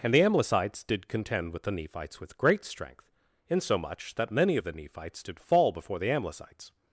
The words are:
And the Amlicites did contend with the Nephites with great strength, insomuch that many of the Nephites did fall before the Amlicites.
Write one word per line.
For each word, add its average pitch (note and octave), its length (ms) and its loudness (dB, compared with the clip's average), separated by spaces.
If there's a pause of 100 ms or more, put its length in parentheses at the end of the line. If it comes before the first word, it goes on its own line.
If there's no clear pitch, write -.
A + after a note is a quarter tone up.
And A#2 100 2
the C#3+ 80 8
Amlicites B2 640 2
did G#2 220 -2
contend F#2+ 460 -2
with E2+ 100 -8
the G#2 80 -2
Nephites D#2+ 480 -8
with - 180 -16
great F#3 280 2
strength, - 460 -14 (380)
insomuch F#2 680 -2
that A2+ 160 -2
many C3+ 260 2
of A2 80 0
the E2+ 100 -6
Nephites D#2+ 520 -12
did F2+ 160 -12
fall E3 320 4
before E2 260 -8
the F#2 80 -2
Amlicites. A2+ 640 -6 (220)